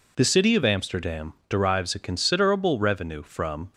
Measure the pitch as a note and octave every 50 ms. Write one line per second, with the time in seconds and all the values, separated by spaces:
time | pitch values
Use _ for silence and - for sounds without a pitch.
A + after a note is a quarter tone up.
0 | _ _ _ - B2+ - - F#3 F#3+ A3+ A#3 G#3 C#3+ A2 G2+ F#2+ - - - F#2
1 | E2 F2 E2 D#2 D#2 D#2 - _ _ _ - G2 G2 F#2+ F#2+ F#2+ F2+ F2 - -
2 | - - F#2 F2 - - F3+ F3 G3+ F#3+ G3+ G3 F#3+ F#3 D3 G#2+ G#2 G#2 G2+ F#2
3 | F2+ E2 D#2 D2+ D2 - - - F2 D#2+ D2+ D2+ E2+ F#2+ _